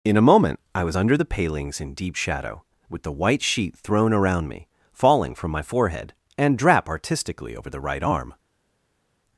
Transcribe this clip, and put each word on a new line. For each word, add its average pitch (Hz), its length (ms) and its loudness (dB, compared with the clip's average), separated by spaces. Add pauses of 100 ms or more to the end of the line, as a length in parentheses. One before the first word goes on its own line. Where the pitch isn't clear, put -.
In 107 140 2
a 107 40 6
moment 139 380 6 (140)
I 92 100 -2
was 82 140 -2
under 110 220 2
the 160 100 0
palings 76 560 -4
in 69 140 -10
deep 90 220 -8
shadow, 67 480 -8 (260)
with 165 120 -10
the - 80 -8
white 92 300 0
sheet - 340 -4
thrown 110 380 2
around 92 340 2
me, 78 220 -14 (240)
falling 131 420 2
from - 160 -6
my 76 120 -4
forehead, 98 500 -2 (240)
and 139 220 2
drap 147 280 4
artistically 76 720 -6
over 64 140 -12
the 67 100 -10
right 69 240 -6
arm. 67 300 -2 (1040)